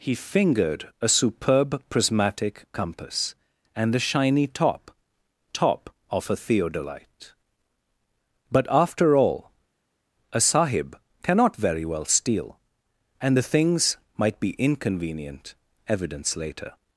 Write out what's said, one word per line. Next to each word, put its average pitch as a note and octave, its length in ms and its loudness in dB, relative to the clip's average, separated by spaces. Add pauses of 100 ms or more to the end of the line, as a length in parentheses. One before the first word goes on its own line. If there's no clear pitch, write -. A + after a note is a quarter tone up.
He B2+ 140 -2
fingered A2+ 720 0 (140)
a A2+ 80 0
superb C3+ 800 2
prismatic G#2 840 -2
compass - 640 -8 (400)
and A2+ 180 0
the B2+ 60 0
shiny C#3 480 2
top - 440 -2 (600)
top - 380 0 (200)
of - 200 -4
a G2+ 80 0
theodolite. D#2+ 960 -4 (1160)
But - 220 2
after D#3 460 4
all, G2 340 0 (800)
a A#2 80 0
Sahib A#2 560 0 (240)
cannot G#3+ 340 2
very E2 300 0
well D#2 200 -4
steal, - 520 -2 (640)
and C3+ 160 4
the B2+ 60 4
things D#3+ 560 0 (180)
might G#2+ 240 0
be G2+ 120 -2
inconvenient E2+ 1000 -4 (320)
evidence E2+ 520 -4
later. - 400 -10 (200)